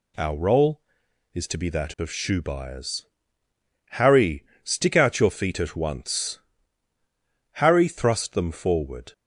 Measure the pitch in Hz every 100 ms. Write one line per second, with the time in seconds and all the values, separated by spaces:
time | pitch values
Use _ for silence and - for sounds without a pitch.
0 | _ - 78 76 90 127 151 151 _ _
1 | _ _ _ 117 - 82 87 80 76 -
2 | 82 - - 95 76 67 65 65 - -
3 | _ _ _ _ _ _ _ _ _ -
4 | 127 139 92 71 _ _ - - 180 175
5 | 131 - 104 - 95 - 85 80 80 69
6 | - - - - _ _ _ _ _ _
7 | _ _ _ _ _ - 151 175 165 -
8 | 120 113 - 101 87 - 95 85 69 64
9 | - _